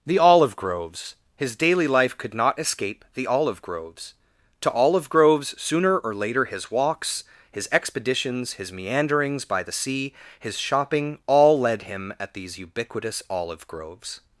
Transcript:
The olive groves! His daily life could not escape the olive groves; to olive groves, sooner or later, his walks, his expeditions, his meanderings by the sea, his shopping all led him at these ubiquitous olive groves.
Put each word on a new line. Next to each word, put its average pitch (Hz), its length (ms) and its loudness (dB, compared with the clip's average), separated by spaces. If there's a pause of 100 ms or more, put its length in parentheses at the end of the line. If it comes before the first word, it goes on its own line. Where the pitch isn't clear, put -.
The 170 140 0
olive 165 380 8
groves! 87 600 -6 (220)
His 123 180 -6
daily 170 320 2
life 131 300 4
could - 160 -10
not 117 240 0
escape 110 560 -6
the 127 140 -6
olive 123 340 0
groves; 82 540 -12 (460)
to - 100 0
olive 151 380 2
groves, 156 520 4
sooner 185 380 0
or 110 160 -6
later, 117 300 -2
his 98 260 -10
walks, 139 520 -2 (280)
his 101 200 -8
expeditions, 123 800 -2
his 92 200 -12
meanderings 139 720 -2
by 95 160 -4
the 87 100 -10
sea, 135 420 -6 (260)
his 107 180 -8
shopping 147 680 -2
all 147 320 6
led 117 240 0
him 98 360 -10
at 98 140 -10
these 92 240 -12
ubiquitous 95 720 -8
olive 85 380 -8
groves. - 540 -14 (180)